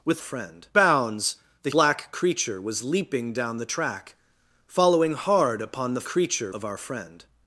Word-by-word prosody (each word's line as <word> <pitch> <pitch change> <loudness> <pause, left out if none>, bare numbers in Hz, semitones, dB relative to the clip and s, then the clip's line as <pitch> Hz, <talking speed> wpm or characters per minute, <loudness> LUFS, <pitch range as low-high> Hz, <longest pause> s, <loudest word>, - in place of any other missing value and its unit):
With 165 - -1
friend 85 - -11
bounds 120 - +4 0.3
the 140 - -3
black 150 0 +3
creature 170 - -1
was 110 +2 -4
leaping 135 -6 -2
down 115 -1 -3
the 115 - -6
track, 115 - -4 0.5
following 170 -3 +4
hard 145 - +2
upon 125 +3 -5
the 125 - -5
creature 175 - -1
of 110 - -10
our 100 -2 -6
friend. 85 -2 -11
125 Hz, 155 wpm, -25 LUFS, 110-165 Hz, 0.5 s, bounds